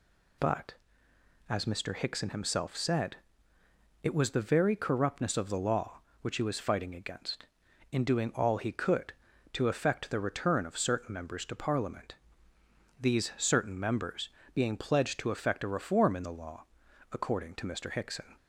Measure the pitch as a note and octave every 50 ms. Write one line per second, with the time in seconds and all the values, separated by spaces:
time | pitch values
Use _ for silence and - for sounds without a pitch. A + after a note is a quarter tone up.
0 | _ _ _ _ _ _ _ _ C#3+ D3+ - - - - - _ _ _ _ _
1 | _ _ _ _ _ _ _ _ _ - A#2 G2+ - A#2 G#2 - - A2 G2 -
2 | - B2+ - - - G2+ - G#2 G2 - - F#2 E2+ - - - - - E3+ D#3
3 | G#2 - - - _ _ _ _ _ _ _ _ _ _ _ _ _ _ _ _
4 | - D#3 F3+ D#3 C3+ A2+ - B2+ G#2+ - D3+ D#3+ F3+ G3+ G#3+ G3 - - C#3+ B2
5 | C#3 C#3 - - B2 G#2+ - A#2 G2 G2+ G#2 F#2 F#2 G#2+ A2+ G#2 - - - -
6 | _ _ _ _ - A#2+ - - A#2 G#2+ G2+ - - - G#2+ F#2+ F#2 F2+ F2+ F2
7 | G2 - F#2 - - - - _ - _ _ _ _ _ _ _ - _ - C3+
8 | B2 B2+ B2+ A#2 A2+ A2+ - - A#2 A#2 A2 G#2 - A2 G2 - - - F3 -
9 | - - - _ _ _ _ - _ - - - C3 A#2 - - - D#3 C3+ -
10 | - - - A2 G2 G2+ - - - F3 E3+ A#2+ F2 E2 - - - - B2 A#2+
11 | - - G#2 F2+ F2 E2+ F2+ F2 - - - - - D3+ D3 C#3 G#2+ F2 E2+ -
12 | - - - _ _ - - _ - - _ _ _ _ _ _ _ _ _ -
13 | B2 B2+ A#2+ A2+ G2+ - - - - - - B2 - G#2+ F#2 F#2 G2 G#2+ A#2+ A2+
14 | F2 - - - - - _ - - - _ - B2+ A2+ G#2+ - - - D3 C#3+
15 | C3 - - - - A#2+ G#2 - - A#2+ - - - G2+ G2 F#2+ - - F#3+ A3
16 | A3+ D3 F#2 F2+ F2+ F2 E2+ E2 E2 D#2 D#2+ - - _ _ _ _ - - -
17 | - _ - - - - A#2 F#2 E2 D#2+ F2+ - - F#2 E2 - - - - A#2+
18 | - - - - - - - _ _